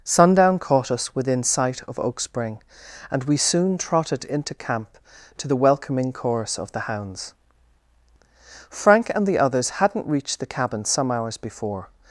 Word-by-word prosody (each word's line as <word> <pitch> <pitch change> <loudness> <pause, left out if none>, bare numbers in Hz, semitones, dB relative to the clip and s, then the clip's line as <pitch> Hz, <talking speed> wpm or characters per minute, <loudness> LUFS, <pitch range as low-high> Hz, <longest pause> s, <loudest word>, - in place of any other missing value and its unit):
Sundown 185 +1 +6
caught 135 -6 +1
us 125 -1 -3
within 130 -1 -1
sight 125 0 +1
of - - -10
Oak 120 - -4
Spring, 110 -3 -5 0.5
and 135 -1 -2
we 145 0 +2
soon 180 +6 +3
trotted 160 -6 -1
into 145 +1 -5
camp 115 -5 -6 0.4
to - - -7
the 140 - +1
welcoming 135 -1 +2
chorus 120 -4 -3
of - - -9
the - - -6
hounds. 100 -4 -8 1.3
Frank 210 +3 +5
and 210 -1 0
the 195 - +2
others 130 -3 +2
hadn't 200 -4 0
reached 140 -2 -2
the - - -6
cabin 115 -5 -4
some 130 +3 +1
hours 115 -2 -4
before. 105 -4 -9
130 Hz, 160 wpm, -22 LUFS, 120-150 Hz, 1.3 s, Sundown